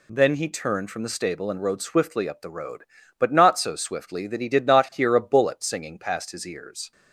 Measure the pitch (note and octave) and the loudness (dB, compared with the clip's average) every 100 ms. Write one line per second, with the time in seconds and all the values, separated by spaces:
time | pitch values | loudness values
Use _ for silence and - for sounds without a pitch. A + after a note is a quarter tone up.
0 | _ A#2 C#3 D3 D#3+ - B2+ G2 G2+ A2 | _ 2 2 2 -4 -6 -4 -4 -4 -8
1 | A#2 - G2+ F2 G2 F#2+ G2 F#2+ - E3 | -8 -2 -2 -2 -6 -2 -2 -4 0 0
2 | D#3 A#2 F2+ - E2+ E2 C#2 A#1 - _ | 0 -4 -4 -8 -14 -12 -12 -14 -18 _
3 | _ _ A#2+ D3+ F3+ - - D2+ - E2+ | _ _ 2 6 6 6 -6 -6 -8 -8
4 | - F2+ G#2 A#2 A#2+ C3+ B2+ C3 B2+ - | -8 -8 -6 -6 0 0 6 4 4 -2
5 | B2 A#2+ A#2+ C#3 G#2 - - G2 D#2 E2+ | 2 2 4 4 4 -4 -8 -8 -10 -10
6 | - E2+ - F2 F2+ D2+ - - - _ | -6 -6 -6 -12 -12 -14 -16 -16 -16 _
7 | _ | _